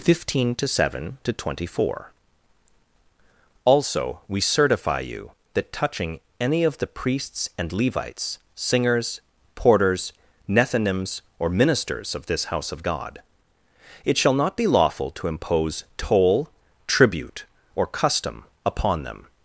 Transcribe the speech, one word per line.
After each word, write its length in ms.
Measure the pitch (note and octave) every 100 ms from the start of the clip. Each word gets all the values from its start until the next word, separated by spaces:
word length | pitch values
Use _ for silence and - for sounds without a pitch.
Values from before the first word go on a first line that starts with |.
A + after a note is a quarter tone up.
Fifteen 540 | - E3+ - C3+ A#2+
to 120 | A#2+ C3+
seven 520 | - D2 B1+ E2 C3
to 80 | -
twenty 480 | - F2 C#2 E2 -
four 320 | C2 G1+ - _ _ _ _ _ _ _ _ _ _ _ _ _ _ _
Also 560 | B2 C#3+ C3+ - B1+ - -
we 100 | G2
certify 640 | - - C#3+ A2 - C#2
you, 300 | B1+ A1 G#1 _ _
that 180 | G#2 -
touching 480 | - D3 - E2+ E2 _ _
any 240 | B2 E3
of 160 | D#3+ C#3+
the 80 | -
priests 640 | - B2+ C3+ - - - -
and 140 | E2
Levites, 680 | F#2 B2 D#2 A#1 - - - _
singers, 680 | - - B2 B2 A#2+ A#2 - _ _ _ -
porters, 560 | A#2+ G#2 F#2+ F#2 - _ _ _ -
Nethinims, 760 | G#2 C3 A#2+ G#2 F#2 F#2 - _ _
or 120 | E2+
ministers 680 | F2+ D3 C#3+ - B1+ -
of 120 | - -
this 180 | E2
house 260 | - E2 -
of 140 | D#2+
God, 340 | F2 D#2+ - - _ _ _ _ _ _ - -
it 140 | - C3+
shall 160 | C#3+
not 200 | C3+ D#3+
be 120 | - A3+
lawful 420 | A2 D#2 - C2+
to 180 | - E2+
impose 560 | D#2+ - E2 D#2+ - - -
toll, 540 | - G#2 F#2 G#2+ D#3+ _ _ _ -
tribute, 600 | - B2 E2+ B1 - - _ _
or 120 | - G#2+
custom, 580 | - D3+ - - A1+ - _ -
upon 380 | - G#2+ E2+
them. 240 | B1+ G#1 - _